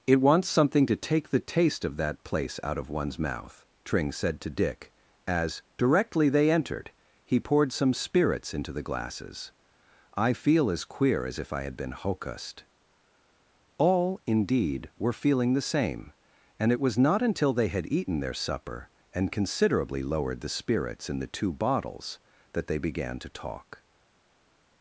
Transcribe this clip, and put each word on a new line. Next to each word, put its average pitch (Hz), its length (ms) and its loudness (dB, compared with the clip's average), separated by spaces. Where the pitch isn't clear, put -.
"It 131 140 6
wants 156 280 6
something 147 380 4
to 110 80 4
take - 340 -2
the 131 100 2
taste - 460 0
of 73 120 -4
that 76 260 -4
place - 400 -4
out 73 160 -2
of 67 100 -8
one's 73 300 -4
mouth," 62 460 -6
Tring 78 260 2
said 80 300 -4
to - 80 -6
Dick, 73 420 -4
as, 85 340 -2
directly 156 500 2
they 147 220 4
entered, 156 420 -2
he 123 160 2
poured 147 320 2
some 131 220 2
spirits 120 600 0
into 71 200 -4
the 73 80 -4
glasses. 60 680 -8
"I 117 180 2
feel 147 380 2
as 85 140 -4
queer 92 420 0
as 65 100 -6
if 73 160 -6
I 69 100 -4
had 67 140 -8
been 65 160 -6
hocussed." - 720 -8
All, 180 480 2
indeed, 101 720 0
were 117 160 0
feeling 127 400 2
the 139 80 2
same, 82 520 -4
and 113 120 4
it 120 100 2
was 123 160 2
not 156 240 4
until 156 320 2
they 113 140 2
had 85 180 -2
eaten 95 360 -2
their 65 120 -4
supper 62 560 -8
and 92 180 0
considerably 90 720 0
lowered 67 400 -4
the - 80 -8
spirits 69 640 -4
in 69 80 -2
the 65 80 -6
two 95 260 -4
bottles 104 640 -4
that 85 120 -4
they 78 140 -2
began 67 400 -4
to 73 100 -12
talk. - 540 -12